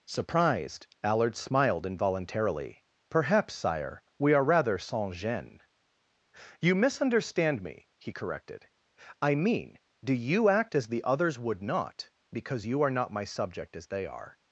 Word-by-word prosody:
Surprised, -, -, 0 dB, 0.2 s
Allard 110 Hz, +2 st, +2 dB
smiled 130 Hz, -7 st, +2 dB
involuntarily. 95 Hz, +3 st, -2 dB, 0.2 s
"Perhaps, -, -, +3 dB
sire, -, -, -4 dB, 0.2 s
we 145 Hz, +1 st, +5 dB
are 140 Hz, -2 st, +6 dB
rather 165 Hz, +2 st, +4 dB
sans 105 Hz, -6 st, -4 dB
gêne." 110 Hz, +4 st, -6 dB, 1.0 s
"You 175 Hz, +3 st, +5 dB
misunderstand 210 Hz, -, +2 dB
me," 90 Hz, -, -13 dB
he -, -, -10 dB
corrected. -, -, -9 dB, 0.5 s
"I 145 Hz, 0 st, +4 dB
mean, 205 Hz, +8 st, 0 dB, 0.2 s
do 135 Hz, -, 0 dB
you 160 Hz, -, +3 dB
act 220 Hz, +1 st, +3 dB
as 135 Hz, -7 st, +1 dB
the 115 Hz, 0 st, -3 dB
others 145 Hz, +3 st, +1 dB
would 115 Hz, -4 st, -4 dB
not, 100 Hz, -, -4 dB, 0.2 s
because 120 Hz, -6 st, -6 dB
you 130 Hz, +6 st, -1 dB
are 140 Hz, -2 st, +4 dB
not 125 Hz, -3 st, -1 dB
my 105 Hz, -1 st, -4 dB
subject 95 Hz, -2 st, -7 dB
as -, -, -13 dB
they 100 Hz, 0 st, -4 dB
are?" -, -, -13 dB
130 Hz, 145 wpm, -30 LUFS, 105-160 Hz, 1.0 s, are